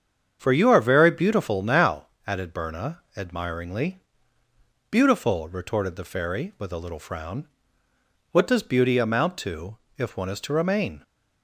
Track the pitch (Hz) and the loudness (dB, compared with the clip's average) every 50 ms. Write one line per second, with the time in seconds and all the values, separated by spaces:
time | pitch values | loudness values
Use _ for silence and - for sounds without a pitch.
0 | _ _ _ _ _ _ _ _ - 135 131 147 208 254 240 202 107 123 131 147 | _ _ _ _ _ _ _ _ 0 2 2 4 6 6 6 6 6 6 6 8
1 | 160 170 - - 160 202 226 202 - - 107 95 95 110 127 165 175 110 76 73 | 8 6 4 2 0 2 2 0 0 0 -2 -2 0 2 2 4 4 2 0 -4
2 | - _ _ _ _ - 101 92 92 85 - 87 82 80 80 82 104 143 170 - | -12 _ _ _ _ -6 -6 -6 -6 -8 -8 -8 -6 -6 -6 -6 -8 -8 -8 -12
3 | _ _ _ 104 98 85 87 87 87 87 82 85 85 85 92 110 143 185 185 - | _ _ _ -10 -10 -8 -8 -6 -6 -6 -6 -8 -8 -8 -4 -4 -4 -4 -6 -10
4 | _ _ _ _ _ _ _ _ _ _ _ _ _ _ _ _ _ _ - 226 | _ _ _ _ _ _ _ _ _ _ _ _ _ _ _ _ _ _ 2 4
5 | 277 277 240 - - 120 98 85 78 82 90 90 87 - - 107 98 92 82 95 | 4 4 2 2 2 0 0 0 -4 -8 -10 -10 -8 -2 -2 -2 -2 -2 -6 -8
6 | 87 - - 95 85 87 90 107 156 202 _ _ 104 87 87 82 85 87 85 78 | -14 -8 -6 -4 -4 -2 -4 -6 -6 -10 _ _ -10 -8 -8 -10 -8 -10 -12 -12
7 | - - 92 82 80 82 95 135 160 _ _ _ _ _ _ _ _ _ _ _ | -10 -10 -10 -10 -8 -8 -10 -10 -10 _ _ _ _ _ _ _ _ _ _ _
8 | _ _ _ _ _ _ - 170 190 - 254 226 - - 131 123 123 127 123 123 | _ _ _ _ _ _ 2 2 2 4 0 -2 0 0 2 2 4 4 4 2
9 | 117 110 113 117 147 185 185 - - 98 85 78 82 98 113 _ _ _ _ - | 2 2 2 0 0 0 -2 -6 -8 -8 -8 -8 -10 -12 -14 _ _ _ _ -8
10 | 127 117 - 104 92 92 101 - - - 143 156 170 185 196 214 180 104 78 73 | -6 -6 -4 -6 -6 -6 -6 -8 -6 -4 -2 -2 0 0 -2 -2 -2 -4 -6 -12
11 | _ _ _ _ _ _ _ _ | _ _ _ _ _ _ _ _